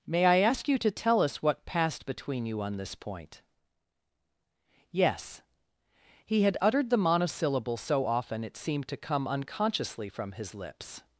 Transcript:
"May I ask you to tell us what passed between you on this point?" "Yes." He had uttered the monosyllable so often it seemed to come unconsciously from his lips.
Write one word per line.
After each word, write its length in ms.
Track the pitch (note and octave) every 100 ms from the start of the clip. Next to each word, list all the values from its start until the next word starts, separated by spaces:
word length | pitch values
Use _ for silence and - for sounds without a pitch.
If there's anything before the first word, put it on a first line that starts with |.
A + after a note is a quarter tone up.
| -
"May 180 | E3+
I 120 | F3+ F3+
ask 280 | G#3 C4 -
you 120 | C4+
to 100 | A3
tell 320 | - A#3 A#3
us 220 | D3 -
what 240 | D3+ - -
passed 400 | E3+ D#3+ - -
between 400 | C3 - C3 A2+
you 120 | G#2+
on 180 | G2+ G2
this 180 | G2
point?" 480 | - - F#2 D#2 - _ _ _ _ _ _ _ _ _ _ _ _ _ _ _
"Yes." 540 | F3 E3+ G2 - - _ _ _ _ _ _ _ _
He 160 | _ A3
had 160 | G3+ F#3
uttered 280 | G#3 C4 A#3+
the 80 | A3+
monosyllable 800 | F3 E3+ F3 - D3+ C3+ A#2
so 300 | A#2 - C#3+
often 400 | B2+ A#2 - A2+
it 120 | A2 -
seemed 300 | - D3 C3+
to 140 | C3+
come 220 | - C#3+ C3+
unconsciously 840 | C#3 C3+ - G#3+ - A#2+ - G2+
from 260 | - G2+
his 220 | F#2+ G2+
lips. 480 | G#2 F2 - - - _